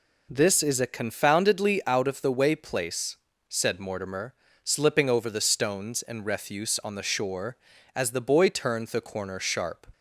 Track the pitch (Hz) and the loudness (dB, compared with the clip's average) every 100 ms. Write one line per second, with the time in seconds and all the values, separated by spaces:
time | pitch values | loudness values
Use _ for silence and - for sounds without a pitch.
0 | _ _ _ 123 175 190 147 127 123 - | _ _ _ 4 4 6 2 0 -2 -2
1 | 117 - 147 160 196 185 202 196 - 127 | -6 2 4 6 4 2 2 0 2 2
2 | 131 131 139 123 139 156 - 107 85 - | 2 0 -2 2 2 2 -2 -4 -4 -6
3 | - - _ _ _ - 120 95 98 92 | -8 -10 _ _ _ -2 -2 -2 -6 -6
4 | 92 95 117 _ _ _ - - 151 151 | -6 -8 -10 _ _ _ -6 2 4 4
5 | 139 120 110 104 - - 110 98 104 120 | 2 2 0 -2 0 0 -2 -4 -8 -8
6 | - 113 101 101 - 101 110 - 113 101 | -8 -8 -4 -6 -6 -8 -4 -4 -6 -6
7 | - - 101 92 107 - _ - _ - | -4 -2 -2 -4 -8 -10 _ -20 _ -4
8 | 127 127 117 147 185 - 127 113 113 117 | -2 -2 2 4 4 2 -2 -4 -4 -6
9 | - 107 98 95 - - 85 - - - | -4 -8 -8 -6 -4 -2 -4 -6 -18 -20